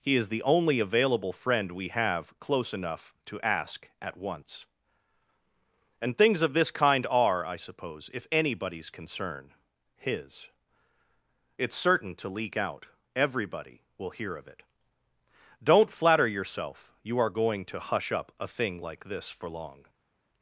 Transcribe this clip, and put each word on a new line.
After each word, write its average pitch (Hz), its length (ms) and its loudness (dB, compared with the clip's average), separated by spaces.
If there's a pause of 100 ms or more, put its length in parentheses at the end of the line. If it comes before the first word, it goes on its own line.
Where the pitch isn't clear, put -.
He 139 140 2
is 113 140 2
the 110 120 -2
only 156 380 4
available 110 520 2
friend 107 420 0
we 92 160 -6
have 95 500 -2
close 131 340 0
enough 87 400 -6 (120)
to 104 160 -10
ask 95 460 -2 (140)
at 92 160 -8
once. 87 480 -8 (1400)
And 120 160 -4
things 208 240 6
of 147 140 2
this 160 160 4
kind 139 360 4
are, 107 380 4
I 87 100 -6
suppose, 82 560 -12
if 127 200 -10
anybody's 98 580 -2
concern, 76 600 -10 (440)
his. 85 540 -6 (1080)
It's 123 160 -4
certain 139 400 2
to - 140 -8
leak 107 280 -6
out. 90 300 -4 (280)
Everybody 101 680 -4 (160)
will 92 100 -4
hear 98 260 -6
of 71 120 -14
it. - 160 -20 (1000)
Don't 185 280 8
flatter 160 360 4
yourself 95 720 -6
you 117 160 -4
are 113 140 4
going 107 340 0
to - 140 -10
hush - 320 -2
up 95 280 -4
a 101 80 -6
thing 92 360 -4
like 82 240 -10
this 95 240 -8
for - 200 -10
long. 73 380 -12 (540)